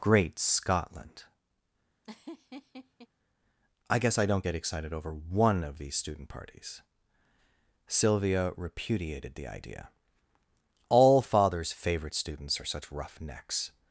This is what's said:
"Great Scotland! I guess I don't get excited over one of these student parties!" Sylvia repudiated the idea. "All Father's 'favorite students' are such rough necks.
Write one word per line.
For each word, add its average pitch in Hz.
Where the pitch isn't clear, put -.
"Great 101
Scotland! -
I 117
guess 117
I 107
don't 98
get 85
excited 80
over 80
one 87
of 71
these 71
student 73
parties!" -
Sylvia 98
repudiated 80
the 69
idea. 50
"All 131
Father's 95
'favorite 78
students' 73
are -
such -
rough 71
necks. -